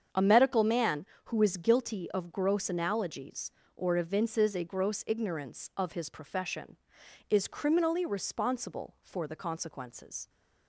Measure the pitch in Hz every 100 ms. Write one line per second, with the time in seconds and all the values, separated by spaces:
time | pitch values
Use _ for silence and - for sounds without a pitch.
0 | _ - 196 220 262 240 214 240 220 151
1 | - - - 226 208 175 190 247 247 202
2 | 170 190 175 202 190 202 - 175 170 220
3 | 180 139 135 - - _ _ - 180 175
4 | 170 196 226 226 214 196 175 190 196 208
5 | - 226 214 160 139 - - - 180 175
6 | 160 - 147 185 185 151 139 - _ -
7 | - - _ 208 - - 294 330 330 339
8 | 339 196 - - 220 254 - 131 78 _
9 | _ 190 151 160 175 160 160 - 123 -
10 | - - - _ _ _